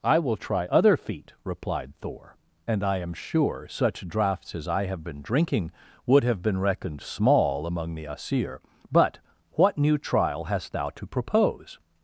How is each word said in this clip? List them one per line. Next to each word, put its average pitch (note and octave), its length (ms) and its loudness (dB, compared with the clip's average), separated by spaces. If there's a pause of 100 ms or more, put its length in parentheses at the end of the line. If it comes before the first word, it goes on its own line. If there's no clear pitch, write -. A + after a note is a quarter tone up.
"'I B2+ 140 4
will C#3+ 180 0
try F#2 340 -2
other F#3 260 6
feat,' - 380 -8 (100)
replied D#2+ 560 -4
Thor, - 380 -10 (280)
'and G#2+ 160 0
I G2 180 2
am F2 120 -4
sure E2+ 560 -2
such G#2+ 400 -2
draughts G2 480 -2
as D#2 100 -6
I F#2+ 200 0
have F2+ 180 -6
been D2 160 -8
drinking A2+ 520 0 (340)
would C3 180 6
have A2+ 180 0
been F#2+ 160 0
reckoned F#2+ 440 -2
small F2 640 2
among E2 300 -4
the D#2 100 -8
Æsir; D2+ 540 -4 (300)
but C#3 280 2 (340)
what F#3+ 240 4
new D3 220 4
trial E2 480 0
hast F#2 260 -4
thou D2 160 -2
to - 180 -8
propose?' - 760 -2 (240)